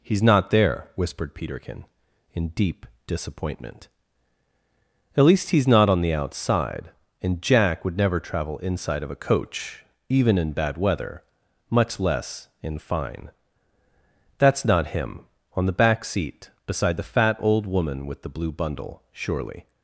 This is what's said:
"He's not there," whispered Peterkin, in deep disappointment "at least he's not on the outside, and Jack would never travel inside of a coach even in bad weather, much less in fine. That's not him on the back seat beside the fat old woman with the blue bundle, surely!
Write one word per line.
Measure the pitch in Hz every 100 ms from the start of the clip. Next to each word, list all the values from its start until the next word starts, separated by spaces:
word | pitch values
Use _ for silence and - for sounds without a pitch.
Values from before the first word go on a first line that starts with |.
"He's | - 104
not | 113 101 -
there," | 107 98 - -
whispered | - 90 - 76
Peterkin, | - 76 67 - 85 85 _ _ _ _
in | 85 82
deep | - 95 - - _ -
disappointment | 82 - - 78 69 58 - - _ _ _ _ _ _ _ _ _ _ _ _ -
"at |
least | 143 190 -
he's | 160 131
not | 113 104
on | 90
the | 85
outside, | 78 69 - - 98 60 50 - _ _ _
and | 92 85
Jack | - 123 98 80
would | 92 87
never | 101 87
travel | - 85 76 73
inside | 92 90 - 76
of | 71
a | 76
coach | - 95 - - - - _ _ _
even | 135 120 95
in | 80
bad | 76 76 73
weather, | 98 78 53 - _ _ _ _ _
much | 117 113 -
less | 92 67 - - - _
in | 78 76
fine. | - 82 62 - - _ _ _ _ _ _ _ _ _ _ _
That's | 139 -
not | 113 90 78
him | 85 62 50 - _ _
on | -
the | 92
back | 90 117 113
seat | - 101 76 _ - _ -
beside | - 92 82
the |
fat | - 127 110 110
old | 107 107 101
woman | 92 80 67
with | 69 69
the | 73
blue | 73 82
bundle, | 76 78 67 50 - _
surely! | - - 76 55 - _ _